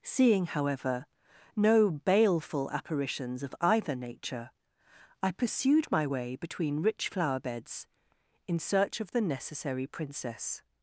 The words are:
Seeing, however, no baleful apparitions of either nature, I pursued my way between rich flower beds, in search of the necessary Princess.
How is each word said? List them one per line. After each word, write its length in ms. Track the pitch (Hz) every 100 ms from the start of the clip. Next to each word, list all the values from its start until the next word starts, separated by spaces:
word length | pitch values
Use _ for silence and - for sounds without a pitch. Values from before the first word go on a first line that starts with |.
Seeing, 420 | - - 254 196
however, 600 | 175 156 143 135 131 123 - _ _ - -
no 360 | - 214 226 214
baleful 800 | 151 - 202 220 170 - 147 139
apparitions 720 | 139 - 151 139 - 127 127
of 120 | 139 -
either 340 | 170 220 -
nature, 560 | 127 123 120 - 123 117 _ _ _ _ - - _
I 100 | 190
pursued 600 | - 240 - 262 302 -
my 160 | 170
way 300 | 147 135 123
between 480 | 131 170 - 156 147
rich 260 | 190 - -
flower 300 | 196 156 131
beds, 480 | 131 120 - - - _ _ _ _ _ -
in 120 | 165
search 420 | - 196 202 -
of 100 | 214
the 100 | 240
necessary 640 | 202 131 - 151 147 127
Princess. 760 | 135 - 147 143 123 113 - - _ _